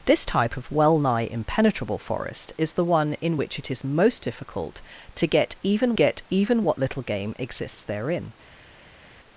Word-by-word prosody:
This 285 +5 +9
type 120 +2 0
of 130 - -12
well 155 +2 +4
nigh 120 -6 0
impenetrable 120 - -1
forest - - -2
is 160 0 +1
the 180 - 0
one 155 -3 +1
in 165 0 -1
which 145 - -4
it 145 - -4
is 130 -2 0
most 165 - +3
difficult - - -5 0.4
to - - +4
get - - +1
even 215 +4 +1
get 220 - +1
even 205 +4 +1
what 150 - 0
little 135 0 -4
game 105 -1 -6
exists - - 0
therein. 115 +7 -6
150 Hz, 165 wpm, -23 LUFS, 120-185 Hz, 0.4 s, This